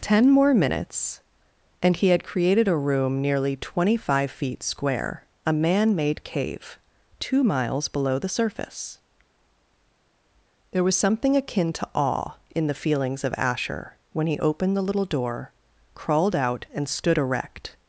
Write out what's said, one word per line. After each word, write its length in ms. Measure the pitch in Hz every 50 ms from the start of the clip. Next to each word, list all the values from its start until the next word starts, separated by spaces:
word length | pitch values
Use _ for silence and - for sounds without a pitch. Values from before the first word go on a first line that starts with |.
Ten 300 | - - 214 208 240 269
more 240 | 277 277 277 285 277
minutes 640 | 208 151 127 82 82 - - - - - - - - _ _ _ _ _ _ _ _ _ _ _ _ -
and 120 | 180 175
he 120 | - -
had 160 | 185 180 175 -
created 440 | - - 180 175 180 196 220 226
a 80 | 202 175
room 460 | 151 139 143 139 135 131 131 135 135
nearly 340 | 139 143 143 139 135 139 139
twenty 400 | 131 - - - 175 175 202 226
five 360 | 220 - - 139 135 139 135
feet 320 | - - 147 127 123 - -
square 640 | - - - 139 143 131 110 62 52 - - _ _ _ _ _
a 80 | 156 156
man 420 | 151 156 165 180 202 220 220 208
made 280 | 165 151 147 151 - _
cave, 560 | - - 147 131 78 - - - - - _ _ _ _ _ _ _ - _
two 240 | - - 262 269 277
miles 440 | 214 147 131 123 117 123 139 151
below 300 | - - 143 139 135 131
the 120 | 131 - 190
surface. 680 | - - 226 214 - - - - - - - - - _ _ _ _ _ _ _ _ _ _ _ _ _ _ _ _ _ _ _ _ _ _ _ _ _ _ _ _ _ _ _ _ _ _ _
There 120 | - 185 180
was 140 | 185 180
something 400 | - - 196 220 220 - 269 277
akin 340 | 277 269 - - 196 170 165 165
to 140 | - - - _
awe 440 | - 143 131 - - - - - _ _ _ -
in 100 | 165 160
the 80 | 147 147
feelings 500 | - - 160 147 139 135 127 135 131 -
of 120 | 131 -
Asher 600 | - 131 127 123 120 - - - 76 - - - _ _ _
when 140 | _ 160 156
he 140 | 165 151
opened 400 | - - 156 156 _ 190 185 196
the 40 | 196
little 240 | 190 190 196 202 196
door, 460 | 190 - 135 123 120 120 120 131 - _ _ _ _ _ _ _ _ _
crawled 420 | - - - 151 151 175 208 185
out 280 | 151 131 123 123 - - - 285
and 140 | 180 143
stood 300 | - - - - 170 165
erect. 580 | 156 139 127 131 123 - - _ - - - - _ _